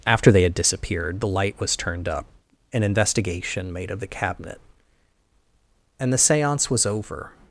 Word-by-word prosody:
After 115 Hz, +2 st, +6 dB
they 95 Hz, -4 st, +6 dB
had 90 Hz, -1 st, +1 dB
disappeared 90 Hz, +2 st, -1 dB
the 110 Hz, -, -2 dB
light 100 Hz, +1 st, -2 dB
was -, -, +1 dB
turned 85 Hz, 0 st, -6 dB
up, -, -, -5 dB, 0.5 s
an 110 Hz, -, 0 dB
investigation 100 Hz, -3 st, -1 dB
made 90 Hz, +1 st, -9 dB
of -, -, -7 dB
the -, -, -9 dB
cabinet, -, -, -7 dB, 1.4 s
and 130 Hz, -1 st, -1 dB
the 130 Hz, -, +1 dB
seance 145 Hz, +1 st, +4 dB
was 120 Hz, -4 st, +4 dB
over. 105 Hz, +1 st, -6 dB
105 Hz, 160 wpm, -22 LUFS, 90-120 Hz, 1.4 s, After